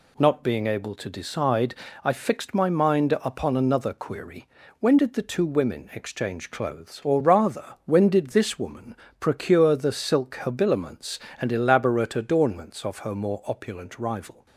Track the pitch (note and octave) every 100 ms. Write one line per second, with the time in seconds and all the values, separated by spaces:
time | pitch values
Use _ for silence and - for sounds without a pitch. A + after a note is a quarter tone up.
0 | _ - D3 D3 B2+ A2+ A2 G#2+ G#2 G2
1 | G#2+ F#2+ F2 E3 C#3 A2+ B2 - - -
2 | C#3 C#3 - A3 - G3 F#3 E3 D#3 D3
3 | D3 D3+ - - D#3 C3 C3 C3+ A2 -
4 | - E2 E2 E2+ - _ - _ A3 C#4+
5 | C4+ B3 - - E3+ C#3+ B2+ D2+ D#2 -
6 | - - A2 F2+ - - F#2+ D2+ E2 -
7 | D3 C#3 D3 G3 G#3+ A#2 - - - D#3+
8 | G3 F#3+ D3 G#3+ G#3+ - F#2 D2 - -
9 | - _ - C#3 - E3+ D#3 D3 C#3+ -
10 | - C#3+ C3 - - B2 G3+ A#2+ E2 -
11 | - - - - B2 A#2 B2 C3 B2 A#2
12 | A2+ A#2+ A2+ E3 C#3+ F2 D#2+ - G#2 -
13 | A2 G2+ G#2 G2+ - A#2 - F2+ F2 -
14 | A#2 G#2+ - - _